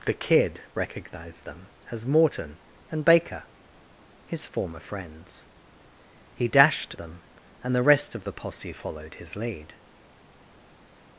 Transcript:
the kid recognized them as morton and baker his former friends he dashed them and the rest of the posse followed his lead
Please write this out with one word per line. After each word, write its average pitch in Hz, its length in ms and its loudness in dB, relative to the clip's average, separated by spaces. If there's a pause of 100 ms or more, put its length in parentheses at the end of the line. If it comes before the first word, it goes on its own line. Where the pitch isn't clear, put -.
the 110 80 0
kid 113 480 2 (100)
recognized 85 720 -8
them 98 240 -14 (220)
as 113 160 -6
morton 139 520 2 (300)
and 156 160 -2
baker 165 400 4 (800)
his - 220 -6
former 85 320 -2
friends 87 680 -10 (880)
he 120 140 0
dashed 139 480 4
them 85 300 -12 (400)
and 127 100 0
the 123 100 4
rest 143 300 4
of 98 120 -8
the 98 80 -4
posse 92 400 -8
followed 78 420 -8
his - 220 -12
lead 98 380 -6 (1400)